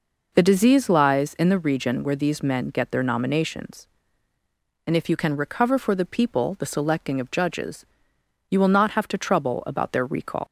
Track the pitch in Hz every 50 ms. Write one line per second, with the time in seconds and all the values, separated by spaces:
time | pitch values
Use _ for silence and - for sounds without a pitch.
0 | _ _ _ _ _ _ _ 185 180 190 196 180 214 247 269 277 247 - 180 156
1 | 143 139 139 139 143 - - - 165 180 196 190 160 147 139 127 - 123 123 139
2 | 139 143 143 139 147 147 151 - - 139 131 127 - 143 - 127 123 _ - 127
3 | 131 127 117 117 123 131 143 156 160 - - - - - - - - _ _ _
4 | _ _ _ _ _ _ _ _ _ _ _ _ _ _ _ _ _ - 165 165
5 | - - 165 - - 156 143 143 147 _ - - 240 240 269 262 - - 202 185
6 | 180 - - - 240 233 - 127 120 147 196 _ 160 - - - 143 156 156 160
7 | _ - 139 131 127 - - 175 180 175 - - - 82 - - _ _ _ _
8 | _ _ _ _ _ _ _ _ _ _ 185 190 190 190 190 196 214 214 - -
9 | - - - 196 - - 196 165 139 127 123 - - - 143 - - - - 127
10 | 127 135 - - - - - - - _